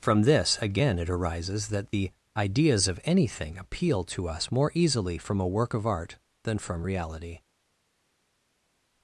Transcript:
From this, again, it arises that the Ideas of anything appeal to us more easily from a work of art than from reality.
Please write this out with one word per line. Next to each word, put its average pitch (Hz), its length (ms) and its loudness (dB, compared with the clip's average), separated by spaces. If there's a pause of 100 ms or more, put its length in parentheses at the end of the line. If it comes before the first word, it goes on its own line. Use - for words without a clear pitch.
From 107 220 4
this, 117 380 4
again, 107 360 0
it 87 140 -2
arises 90 560 -2
that 101 240 -4
the 98 200 -2 (260)
Ideas 107 500 4
of 90 160 -4
anything 110 540 0
appeal 98 480 -2
to 90 240 -6
us 82 240 -4
more 135 200 2
easily 123 440 2
from 101 240 -2
a 92 60 2
work 104 260 0
of 107 120 -2
art 87 320 -2 (280)
than 107 140 0
from 85 220 -6
reality. 85 600 -6 (1700)